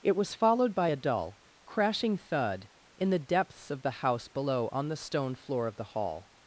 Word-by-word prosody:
It 200 - +4
was 205 0 0
followed 230 +1 +5
by 180 -3 +3
a 155 -3 +2
dull, 135 - -2 0.3
crashing 215 0 +2
thud 105 - -2 0.3
in 190 0 +1
the 185 - +4
depths 175 +5 0
of 145 -2 -6
the 135 -2 -2
house 125 -3 0
below 135 -4 0
on 135 +3 -2
the 155 - -3
stone 140 -3 -2
floor 125 -2 -3
of 110 -2 -5
the 115 -2 -9
hall. 105 -2 -5
145 Hz, 205 wpm, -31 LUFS, 130-190 Hz, 0.3 s, followed